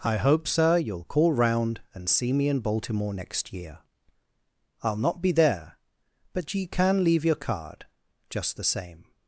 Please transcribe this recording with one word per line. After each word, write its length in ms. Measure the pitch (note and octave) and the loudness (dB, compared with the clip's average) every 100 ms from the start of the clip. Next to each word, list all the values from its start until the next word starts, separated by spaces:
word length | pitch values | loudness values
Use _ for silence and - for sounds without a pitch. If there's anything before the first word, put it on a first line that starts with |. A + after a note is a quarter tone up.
I 140 | A#2 A2 | 0 0
hope, 300 | A#2+ D#3+ - | 2 2 0
sir, 300 | - D#3+ F3 | 0 2 2
you'll 260 | C3 F2 | 0 -6
call 280 | - D3 E3+ | -2 2 2
'round 500 | B2+ A#2 A#2 A2+ A2+ - | 4 2 2 0 -4 -10
and 160 | F#2 F2+ | -8 -4
see 240 | - B2 | -2 0
me 160 | C#3 C#3+ | 0 2
in 100 | C#3 | 0
Baltimore 540 | G#2+ A2 - G#2+ G#2 | 0 -2 -2 -2 -2
next 400 | G2 F2+ - - | -6 -6 -8 -8
year. 260 | F#2 E2 D#2+ _ _ _ _ _ _ _ _ _ _ | -10 -12 -16 _ _ _ _ _ _ _ _ _ _
I'll 160 | A#2 G#2+ | -4 0
not 240 | C3+ E3+ | 0 0
be 120 | F#3 | 2
there, 460 | D#3+ D#3 F#2 D2 - _ _ _ _ _ | 4 4 2 -8 -20 _ _ _ _ _
but 220 | - - | -8 -4
ye 140 | G3 F#3 | -6 -2
can 340 | - F#3 G3 | 2 2 4
leave 220 | F3 E3 | 4 4
your 100 | D#3+ | 2
card, 520 | D#3 - F#2 D#2 - - _ _ _ _ | 0 -2 -6 -8 -16 -20 _ _ _ _
just 240 | G#2+ - | -6 -6
the 80 | - | -6
same." 460 | G2 G#2 F2 E2 - _ | -4 -4 -8 -18 -20 _